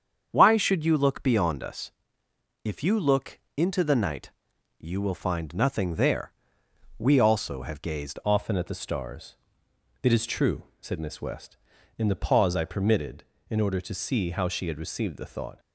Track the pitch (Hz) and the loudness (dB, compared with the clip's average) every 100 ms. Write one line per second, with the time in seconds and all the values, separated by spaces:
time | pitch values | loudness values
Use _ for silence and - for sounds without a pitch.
0 | _ _ _ 127 196 220 - 185 156 156 | _ _ _ 6 6 6 2 0 2 4
1 | 139 - 131 110 87 71 50 - - _ | 2 2 2 4 4 0 -8 -10 -16 _
2 | _ _ _ _ _ _ 107 - 170 220 | _ _ _ _ _ _ -8 -2 0 2
3 | 147 135 - - _ - 180 185 151 131 | 2 0 -2 -20 _ -2 0 0 2 2
4 | 92 71 - _ _ _ _ _ 80 95 | 2 -2 -10 _ _ _ _ _ -6 -2
5 | 101 90 92 87 78 85 135 - 92 82 | -2 -2 -2 -2 -4 -2 -2 0 -2 0
6 | 143 78 - _ _ _ _ _ - - | 0 0 -8 _ _ _ _ _ -20 -4
7 | 117 139 110 110 - - 131 76 85 78 | 2 4 4 2 -2 -8 -8 -6 -6 -6
8 | 71 - 104 104 - 98 85 - - 73 | -6 -4 0 2 2 -2 -2 -8 -6 -6
9 | 62 69 - _ _ _ _ _ _ _ | -6 -12 -16 _ _ _ _ _ _ _
10 | 127 117 - - 139 71 - _ - 85 | 2 2 0 0 0 0 -8 _ -8 -6
11 | 78 - 67 53 - _ _ _ _ - | -6 -6 -8 -8 -14 _ _ _ _ -4
12 | 107 98 - 123 95 90 80 - 101 104 | -2 0 2 4 4 2 -2 -2 2 2
13 | 71 67 _ _ _ 110 104 92 - 95 | 0 -10 _ _ _ -2 0 -2 -4 -10
14 | - 123 87 87 92 - 87 76 82 - | -2 -2 -2 -2 -4 -2 -4 -6 -8 -4
15 | 104 69 - - 60 50 _ | -6 -6 -10 -8 -10 -12 _